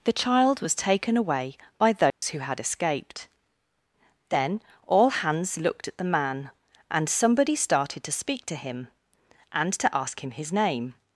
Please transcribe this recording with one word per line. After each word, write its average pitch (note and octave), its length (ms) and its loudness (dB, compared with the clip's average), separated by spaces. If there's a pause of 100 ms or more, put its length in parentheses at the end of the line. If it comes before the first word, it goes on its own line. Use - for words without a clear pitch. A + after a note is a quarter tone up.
The A#3 100 0
child B3+ 500 2
was E3 100 -2
taken G3 420 0
away C#3 420 0 (200)
by A3 160 4
those - 360 2
who D3+ 100 -8
had C#3+ 200 -6
escaped. - 680 -4 (1000)
Then D#3 320 -2 (260)
all G#3+ 220 6
hands E3 500 -2
looked - 280 -2
at - 120 -12
the F3+ 120 0
man, C#3 380 -2 (400)
and D#3 180 0
somebody A#3+ 480 2
started C#3+ 500 0
to D3+ 60 -8
speak - 360 -6
to E3 80 -6
him, B2+ 320 -8 (640)
and E3+ 220 0
to - 220 0
ask - 280 -4
him C3+ 80 -6
his D3+ 200 -8
name. D3 440 0 (200)